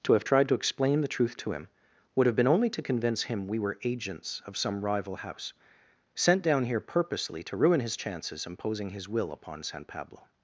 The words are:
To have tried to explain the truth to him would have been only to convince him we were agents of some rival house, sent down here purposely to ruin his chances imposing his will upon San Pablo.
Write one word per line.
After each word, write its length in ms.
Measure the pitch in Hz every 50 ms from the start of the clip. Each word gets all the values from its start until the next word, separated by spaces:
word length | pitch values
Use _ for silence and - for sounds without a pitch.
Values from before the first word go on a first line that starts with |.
| -
To 100 | - 120
have 120 | 104 -
tried 240 | - 139 135 139
to 60 | 131 135
explain 480 | 104 - - - - 135 135 143 151
the 60 | 147
truth 280 | 135 - - 120 117 -
to 140 | - - 113
him 160 | 87 71 80 _ _ _ _ _ _ _ _ _ _
would 100 | 131 127
have 100 | 123 110
been 120 | 113 120
only 220 | 127 156 202 240 226
to 120 | - -
convince 420 | - - 131 117 113 120 117 - -
him 240 | - 120 101 98
we 120 | 95 107 113
were 180 | 104 101 - - -
agents 580 | 123 123 123 - 98 87 - - - - - -
of 120 | - 98
some 240 | - - 110 101 101 101
rival 320 | 104 104 101 95 98 95
house, 380 | - - 95 78 - - - - _ _ _ _ _ _ _ _ _ _ _ _
sent 260 | - - - 180 190
down 220 | 170 165 147 135 127
here 160 | 117 123 107
purposely 640 | - - - 170 170 - 107 95 - - 87 82 82
to 120 | - -
ruin 240 | 95 127 170 175 147
his 160 | 117 113 -
chances 500 | - - 107 92 82 - - 82 78 -
imposing 440 | - 87 - - 110 110 104 101 95
his 180 | 95 101 90
will 240 | 98 107 117 101 80
upon 300 | 73 - - 82 78 78
San 220 | 78 - - 73 73
Pablo. 460 | - - 80 71 - - - - _ _ _